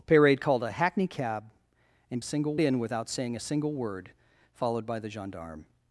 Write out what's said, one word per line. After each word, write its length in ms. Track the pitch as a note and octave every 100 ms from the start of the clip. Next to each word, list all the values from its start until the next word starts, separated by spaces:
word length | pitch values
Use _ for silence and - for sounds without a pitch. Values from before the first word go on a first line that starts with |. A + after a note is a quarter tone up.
| -
Peyrade 320 | D#3 D3 C#3
called 240 | D#3 B2+
a 80 | A#2
hackney 360 | G#2 F3 - F#3
cab, 380 | - A#2+ G#2+ A2 _ _ _ _ _ _
and 120 | A#2+
single 340 | - D3 D3+ D3+
in 200 | D#3 C3
without 300 | A2+ A#2 A#2
saying 260 | - B2
a 40 | A#2
single 340 | - D3+ D3+
word, 380 | D3 A2+ F#2+ F#2 _ _ _ _
followed 320 | _ B2 A#2
by 140 | A2 A2+
the 100 | G#2+
gendarme. 560 | G#2+ G2 F#2+ E2 D#2 D2+ _ _